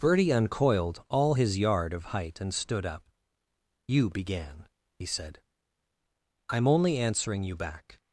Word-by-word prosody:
Bertie 175 Hz, +3 st, +5 dB
uncoiled 110 Hz, -7 st, +2 dB
all 145 Hz, +2 st, +3 dB
his 115 Hz, -8 st, +2 dB
yard 100 Hz, -6 st, +1 dB
of 85 Hz, -1 st, -7 dB
height 85 Hz, -3 st, -6 dB
and 95 Hz, -1 st, -5 dB
stood -, -, -2 dB
up. -, -, -8 dB, 0.9 s
"You 130 Hz, -4 st, +4 dB
began," 85 Hz, -4 st, -7 dB, 0.3 s
he -, -, -11 dB
said. -, -, -5 dB, 1.1 s
"I'm 120 Hz, +3 st, +2 dB
only 165 Hz, -1 st, +5 dB
answering 110 Hz, -3 st, 0 dB
you 95 Hz, -2 st, -6 dB
back. 75 Hz, -2 st, -10 dB
105 Hz, 140 wpm, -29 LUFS, 90-135 Hz, 1.1 s, Bertie